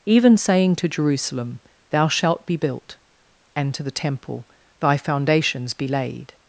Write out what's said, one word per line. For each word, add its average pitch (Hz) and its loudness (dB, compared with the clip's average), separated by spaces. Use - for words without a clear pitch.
Even 233 6
saying 185 2
to 175 -2
Jerusalem, 131 -2
Thou 151 2
shalt - 0
be 170 -2
built; 139 -6
And 139 -2
to - -10
the 139 -6
Temple, 127 -8
Thy 143 2
foundations 143 -2
be 135 -6
laid. 127 -6